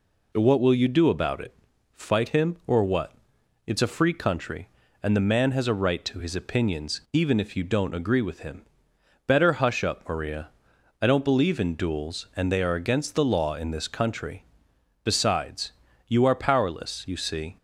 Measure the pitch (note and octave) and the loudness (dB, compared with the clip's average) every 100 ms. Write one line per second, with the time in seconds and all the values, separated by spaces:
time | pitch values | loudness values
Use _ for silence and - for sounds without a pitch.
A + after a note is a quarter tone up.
0 | _ _ _ G#2+ A2+ C3+ B2+ B2+ B2+ C3+ | _ _ _ 4 4 6 4 4 4 4
1 | D#3+ D#2 D#2 C#2 - _ _ _ _ _ | 4 2 -2 -4 -10 _ _ _ _ _
2 | - G#2+ A#2+ D3+ E3 E3+ - A#2+ G2 F2+ | -2 0 2 0 0 -4 0 2 2 0
3 | D2 _ _ _ _ _ - A2 A#2+ - | -4 _ _ _ _ _ -6 -2 -2 2
4 | E3 E3+ G#2+ F2 - E2 F#2+ _ _ _ | 0 2 -2 -4 -6 -12 -14 _ _ _
5 | G#2 G#2 G2 A2+ C3 C3 B2 G#2 F#2+ F2 | 0 2 4 2 2 0 -2 0 0 -2
6 | - F#2 F2+ E2+ - B2 A2+ D#2+ D2+ - | -6 -8 -6 -6 -2 0 0 -2 -6 -10
7 | _ D#3 D#3+ A2 G2+ F#2+ F2+ G#2+ F#2 F2 | _ 0 2 0 0 -6 -2 -2 0 -4
8 | E2+ B2+ F#2+ - D#2 - _ _ _ _ | 0 0 0 -8 -14 -14 _ _ _ _
9 | _ _ - C#3 E3+ C#3+ B2+ - F2+ D2 | _ _ 0 4 4 4 0 0 -4 -4
10 | - D#2+ D#2 D2+ D#2+ _ _ _ _ _ | -6 -4 -4 -6 -10 _ _ _ _ _
11 | A2 C#3 C#3 C3 E3+ E3 F2+ D#2+ F2 D2+ | 2 2 2 2 2 0 -2 -2 -2 -2
12 | D2+ - - - F#2 F#2+ F2+ F2 F2+ C3+ | -6 -10 -10 -4 0 0 0 -2 -2 -2
13 | D3 - C#3 F#2 D#2 D2+ D#2+ D#2 - - | -2 -2 2 2 0 -4 -6 -6 -8 -4
14 | A2+ A2+ D#2 - _ _ _ _ _ _ | -4 -2 -10 -12 _ _ _ _ _ _
15 | - G2 A2+ F2+ C#2 - - _ _ _ | -2 0 2 0 -4 -10 -12 _ _ _
16 | _ A#2 C3 B2+ - C3+ F#2+ D#2 - - | _ 4 4 2 2 2 0 -4 -10 -10
17 | - F2 - E2 D#2+ - | -8 -8 -6 -6 -8 -10